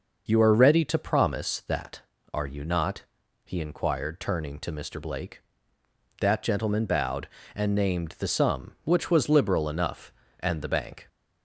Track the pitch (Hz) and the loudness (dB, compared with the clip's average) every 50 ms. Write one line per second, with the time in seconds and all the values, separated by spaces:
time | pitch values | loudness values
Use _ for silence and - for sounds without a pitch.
0 | _ _ _ _ _ - 110 113 110 110 107 110 123 139 156 165 156 - - 151 | _ _ _ _ _ 2 4 6 6 6 8 8 8 8 6 4 2 2 -2 -2
1 | - - - 143 110 78 69 67 - - - - _ - 82 73 - - - - | -2 0 2 4 4 2 2 -4 -6 -6 -8 -8 _ -4 -4 -4 -4 -10 -18 -20
2 | _ _ _ _ _ _ - 73 73 73 76 73 73 80 87 85 78 85 - - | _ _ _ _ _ _ -6 -4 -4 -4 -6 -8 -4 -2 0 0 0 0 -2 -6
3 | - _ _ _ _ _ _ _ _ _ 95 87 78 76 73 - - 78 71 67 | -14 _ _ _ _ _ _ _ _ _ -4 -4 -4 -4 -6 -2 -2 -2 -2 -2
4 | 69 78 82 - - - 92 85 78 71 69 73 - - 80 73 76 - - 85 | -4 -6 -8 -6 -4 -4 -2 -2 -4 -6 -8 -8 -8 -8 -6 -6 -8 -8 -10 -8
5 | 76 78 71 69 82 104 - - _ _ _ _ _ _ _ _ _ _ _ _ | -6 -6 -6 -6 -8 -10 -12 -20 _ _ _ _ _ _ _ _ _ _ _ _
6 | _ _ _ - 104 98 107 - - - 104 98 113 107 104 107 113 92 90 73 | _ _ _ -2 0 0 0 0 0 -2 0 0 0 0 0 0 0 0 0 0
7 | 67 64 65 71 - - - - - - - 104 104 104 101 101 101 95 90 87 | 0 -2 -4 -6 -8 -10 -18 -20 -20 -14 -6 -4 -2 0 0 0 0 0 0 -2
8 | 85 82 - _ 101 95 - - 147 120 82 67 60 - - _ _ - 175 170 | -4 -6 -6 _ -6 -4 0 0 0 0 0 -2 -6 -14 -20 _ _ 0 0 0
9 | - - 175 160 - - 151 147 117 98 92 82 78 76 76 80 87 - - - | 2 2 2 2 4 4 4 4 4 4 0 0 0 0 -2 -2 -2 -2 -4 -10
10 | - - _ _ _ _ _ _ - 92 85 78 69 69 82 76 60 55 - - | -20 -20 _ _ _ _ _ _ -4 -2 -2 -2 -2 -2 -2 -2 -4 -6 -16 -18
11 | - _ _ _ _ _ _ _ | -20 _ _ _ _ _ _ _